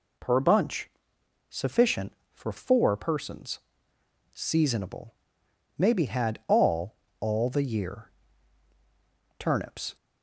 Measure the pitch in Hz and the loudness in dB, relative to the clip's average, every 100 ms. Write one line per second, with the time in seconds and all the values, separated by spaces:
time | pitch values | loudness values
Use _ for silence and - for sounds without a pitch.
0 | _ _ - 127 143 208 156 - - _ | _ _ 0 2 4 4 2 -8 -14 _
1 | _ _ _ _ _ - 131 - 240 - | _ _ _ _ _ -6 -2 2 2 2
2 | 98 _ _ _ 117 - - 254 135 101 | -6 _ _ _ -8 -8 2 4 4 2
3 | - 151 - 87 - - _ _ _ _ | -2 -4 -4 -12 -12 -14 _ _ _ _
4 | _ _ _ - - 165 147 113 95 50 | _ _ _ -12 -2 2 2 0 -4 -10
5 | 113 _ _ _ _ _ _ - 196 214 | -14 _ _ _ _ _ _ 0 0 2
6 | 127 120 113 - - 220 143 82 95 _ | 0 0 -2 -4 0 2 4 0 -6 _
7 | _ _ 110 107 123 139 139 110 87 - | _ _ -2 0 0 -2 -2 -2 -4 -8
8 | - _ _ _ _ _ _ _ _ _ | -18 _ _ _ _ _ _ _ _ _
9 | _ _ _ _ 160 127 - - - - | _ _ _ _ -2 -2 -4 -10 -14 -14
10 | _ _ | _ _